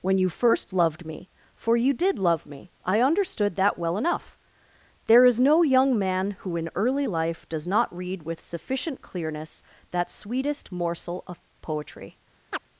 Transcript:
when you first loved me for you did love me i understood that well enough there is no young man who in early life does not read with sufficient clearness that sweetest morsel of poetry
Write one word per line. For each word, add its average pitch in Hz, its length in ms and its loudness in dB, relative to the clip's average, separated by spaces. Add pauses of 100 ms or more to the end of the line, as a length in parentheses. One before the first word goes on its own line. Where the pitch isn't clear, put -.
when 190 160 2
you 185 120 4
first - 440 0
loved 170 320 0
me 156 240 -10 (260)
for 233 220 0
you 247 160 2
did 330 240 0
love 170 300 0
me 139 240 -14 (120)
i 208 180 2
understood 262 560 0
that 196 200 0
well 170 220 0
enough - 400 -4 (680)
there 240 200 8
is 233 140 4
no 294 220 4
young 262 360 4
man 190 420 -2
who 175 180 -4
in 165 160 -4
early 262 320 0
life 165 460 -2
does 156 180 -4
not 202 260 0
read 180 280 -6
with 160 180 -6
sufficient - 600 -4
clearness 156 600 -6 (280)
that 175 200 -2
sweetest 254 640 -4
morsel 175 560 -2
of 180 140 -12 (180)
poetry - 600 -8 (600)